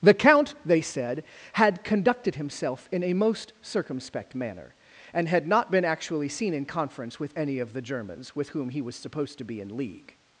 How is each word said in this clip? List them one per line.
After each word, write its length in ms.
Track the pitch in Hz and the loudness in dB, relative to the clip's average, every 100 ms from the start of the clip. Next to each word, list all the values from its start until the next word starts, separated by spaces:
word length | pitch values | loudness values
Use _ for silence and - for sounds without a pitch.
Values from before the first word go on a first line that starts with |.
The 120 | 180 | 8
"count," 420 | 202 269 294 294 - | 8 8 8 4 -4
they 160 | 156 160 | 2 2
said, 420 | 151 143 120 139 - - - | 2 -6 -4 -6 -8 -20 -8
had 300 | - 214 180 | 4 4 2
conducted 520 | - 208 190 240 190 | 0 2 2 2 -4
himself 540 | 139 143 - 147 131 - | -4 -8 -4 -4 -4 -4
in 120 | 185 | -2
a 100 | 180 | 0
most 400 | 185 214 220 - _ | 2 2 0 -8 _
circumspect 720 | - 208 156 131 - 123 104 | -6 -4 -4 -8 -8 -10 -8
manner 420 | 127 120 90 64 _ _ - - | -6 -6 -8 -18 _ _ -20 -6
and 140 | 170 170 | -4 0
had 200 | 175 151 | 0 4
not 220 | 214 214 | 2 4
been 160 | 185 | 2
actually 440 | 175 160 - 156 143 | 2 -2 -2 -4 -4
seen 240 | - 214 | -2 -2
in 120 | 151 | -2
conference 540 | 139 165 139 - 117 - | -4 -4 -4 -6 -12 -8
with 140 | 147 | -8
any 240 | 170 147 135 | -4 -4 -2
of 140 | 117 | -4
the 80 | 127 | -8
Germans 540 | 117 131 101 87 127 | -6 -8 -8 -12 -10
with 140 | 147 143 | -6 -6
whom 200 | 156 127 | -4 -4
he 120 | 143 | -6
was 140 | 120 | -6
supposed 420 | - - 156 139 - | -10 -10 -6 -6 -8
to 60 | |
be 180 | 117 110 | -10 -8
in 140 | 98 | -8
league. 420 | 117 123 98 - _ _ _ | -6 -8 -8 -20 _ _ _